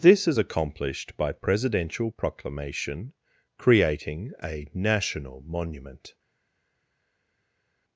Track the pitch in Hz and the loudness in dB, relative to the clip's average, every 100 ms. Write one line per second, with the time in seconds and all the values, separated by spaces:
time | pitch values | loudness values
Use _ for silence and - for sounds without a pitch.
0 | 170 202 - 127 101 - 78 - 71 69 | 8 8 4 0 0 0 -2 -2 -6 -6
1 | - - 76 - - 104 123 104 82 - | -12 -4 -2 -2 0 0 0 -2 -2 -4
2 | 113 - 80 - 73 71 73 71 - 73 | -6 -2 -6 -4 -10 -8 -8 -8 -8 -8
3 | 123 _ _ _ _ - - 113 80 73 | -10 _ _ _ _ 0 6 6 6 0
4 | - 78 117 202 82 78 73 87 104 107 | -6 -8 -10 -10 -8 -8 -8 -2 0 0
5 | - 87 67 65 73 85 85 73 67 65 | -2 -8 -10 -14 -8 -6 -6 -8 -14 -18
6 | - _ _ _ _ _ _ _ _ _ | -20 _ _ _ _ _ _ _ _ _
7 | _ _ _ _ _ _ _ _ _ | _ _ _ _ _ _ _ _ _